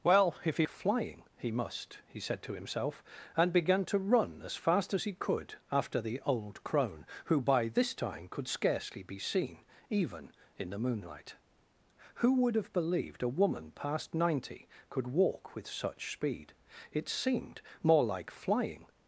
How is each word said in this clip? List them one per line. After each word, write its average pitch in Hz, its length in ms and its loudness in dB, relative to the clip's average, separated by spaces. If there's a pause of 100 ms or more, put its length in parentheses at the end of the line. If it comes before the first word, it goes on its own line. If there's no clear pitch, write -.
Well, 185 400 6
if 156 140 0
he 160 100 6
flying, 180 580 -2 (120)
he 117 120 -2
must, - 560 -4
he - 140 -10
said 101 240 -4
to 107 100 -8
himself, 110 480 -4 (340)
and 175 160 4
began 180 340 4
to 202 120 0
run 190 460 2
as 95 120 -6
fast 180 380 2
as 185 120 -2
he 202 80 -4
could - 420 -2 (160)
after 135 280 0
the 113 220 -4
old 107 400 -2
crone, 104 440 0 (200)
who 147 160 4
by 120 260 4
this 240 280 0
time 87 320 -4
could 135 200 -6
scarcely - 540 0
be 98 160 -10
seen, 127 480 -4 (240)
even 104 420 -2 (240)
in 90 140 -6
the 101 80 -6
moonlight. 101 580 -4 (800)
Who 262 260 4
would 240 120 2
have 214 180 -2
believed 165 520 -2
a 123 40 0
woman 127 440 0
past - 420 -6
ninety 160 540 0 (200)
could 123 200 -4
walk - 480 0
with 107 120 -8
such - 440 -6
speed? 104 420 -4 (380)
It - 160 -2
seemed - 540 -2 (200)
more 160 220 6
like 95 260 -2
flying! 180 580 -2 (200)